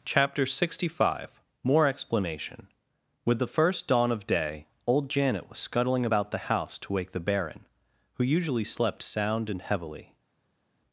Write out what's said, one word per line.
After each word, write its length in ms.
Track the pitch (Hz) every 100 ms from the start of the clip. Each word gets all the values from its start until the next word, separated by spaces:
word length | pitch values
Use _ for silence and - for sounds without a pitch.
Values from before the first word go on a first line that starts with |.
CHAPTER 420 | - 147 139 - 131
sixty 520 | - 170 - 175 -
five 400 | 95 71 69 _ _ _
MORE 240 | 123 151 147
EXPLANATION 800 | 131 - 113 90 78 - - - _ _ _ _ _
With 140 | - 117
the 80 |
first 420 | 120 - 165 185 -
dawn 240 | 123 120
of 140 | 113
day, 400 | - 90 78 76 - _ -
old 240 | 135 139
Janet 360 | 143 139 120 -
was 120 | -
scuttling 480 | - 120 123 127
about 260 | 120 107 101
the 160 | 101 -
house 320 | 107 80 -
to 120 | -
wake 180 | 98 90
the 100 | 90
Baron, 460 | 90 101 82 - - _ _ _ _
who 100 | -
usually 400 | 127 160 165 120
slept 400 | 104 - 113 -
sound 480 | - 107 104 113 107
and 100 | 95
heavily. 540 | - 98 80 76 - _ _ _ _ _ _ _ _